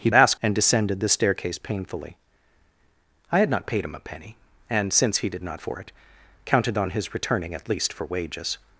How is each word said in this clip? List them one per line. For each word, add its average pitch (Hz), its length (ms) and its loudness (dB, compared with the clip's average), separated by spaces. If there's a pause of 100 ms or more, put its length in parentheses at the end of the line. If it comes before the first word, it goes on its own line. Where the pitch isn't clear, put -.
He 117 120 2
ask 127 280 8
and 104 140 2
descended 104 420 2
the 104 100 0
staircase 95 480 0
painfully. 90 600 -6 (1120)
I 175 80 4
had 202 100 4
not 107 160 -2
paid 107 200 -2
him 90 100 -8
a 78 60 -14
penny, - 360 -14 (320)
and 104 240 0
since 110 260 2
he 107 100 -2
did 92 120 -6
not 82 200 -8
for - 180 -8
it, - 140 -14 (540)
counted 117 320 2
on 95 140 0
his 104 220 -4
returning 87 400 -2
at - 140 -10
least 98 240 -2
for 80 140 -6
wages. 82 520 -4 (220)